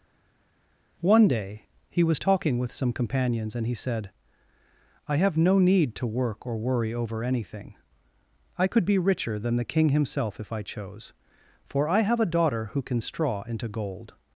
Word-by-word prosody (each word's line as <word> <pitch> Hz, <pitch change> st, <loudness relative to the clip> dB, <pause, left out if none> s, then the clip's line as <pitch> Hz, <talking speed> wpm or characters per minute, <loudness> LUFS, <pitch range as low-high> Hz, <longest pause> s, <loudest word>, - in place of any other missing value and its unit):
One 210 Hz, +4 st, +7 dB
day 105 Hz, -, -3 dB, 0.3 s
he 175 Hz, -, +1 dB
was 165 Hz, -3 st, +3 dB
talking 175 Hz, -9 st, +2 dB
with 125 Hz, 0 st, -3 dB
some 125 Hz, -3 st, -1 dB
companions 120 Hz, -2 st, -2 dB
and 115 Hz, -1 st, -3 dB
he 120 Hz, -, -1 dB
said, 110 Hz, -3 st, -3 dB, 1.0 s
"I 145 Hz, -, 0 dB
have 185 Hz, -1 st, +2 dB
no 185 Hz, +4 st, +5 dB
need 180 Hz, -, +4 dB
to 125 Hz, -, -3 dB
work 115 Hz, 0 st, -3 dB
or 115 Hz, -2 st, -3 dB
worry 115 Hz, 0 st, -1 dB
over 115 Hz, -1 st, -4 dB
anything. 125 Hz, -4 st, -4 dB, 0.8 s
I 185 Hz, -, +3 dB
could 225 Hz, -2 st, +1 dB
be 205 Hz, -1 st, +3 dB
richer 175 Hz, -, 0 dB
than 120 Hz, +2 st, -1 dB
the 120 Hz, -, -1 dB
King 155 Hz, +5 st, +2 dB
himself 130 Hz, -8 st, 0 dB
if 110 Hz, -, -11 dB
I 110 Hz, -2 st, -4 dB
chose, 105 Hz, +1 st, -10 dB, 0.5 s
for 140 Hz, +2 st, 0 dB
I 195 Hz, +7 st, +3 dB
have 230 Hz, +2 st, +1 dB
a 225 Hz, -, +3 dB
daughter 155 Hz, -, 0 dB
who 140 Hz, -, -1 dB
can 120 Hz, -3 st, -3 dB
straw 120 Hz, -4 st, -2 dB
into 115 Hz, 0 st, -5 dB
gold." 105 Hz, -4 st, -7 dB
125 Hz, 175 wpm, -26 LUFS, 110-165 Hz, 1.0 s, One